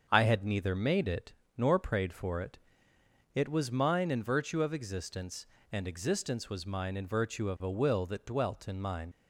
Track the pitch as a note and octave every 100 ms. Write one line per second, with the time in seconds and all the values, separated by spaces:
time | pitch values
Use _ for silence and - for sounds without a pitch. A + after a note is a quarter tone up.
0 | _ G#2+ A2+ A2 G2+ G2+ F#2+ F#2 A#2 F#3+
1 | A#2+ E2+ - - _ - B2+ F#3 - G#2+
2 | F#2 - F#2+ F2 G2 - _ _ _ _
3 | _ _ _ C3 C#3+ D#3+ B2+ B2+ C#3+ F3
4 | F3+ B2+ A2 C3+ D3 D#3+ D3+ D#3 A2 F#2+
5 | - F#2+ F#2 - - - _ G#2 F2+ E2+
6 | A#2 G3 - A#2+ - G2 E2+ F#2+ F#2 G2
7 | F#2 A2 A2+ - G#2 F#2 F#2+ G2 C#3+ G#2+
8 | F2 G2+ - B2 A2+ - - F#2+ G2 F2
9 | E2 -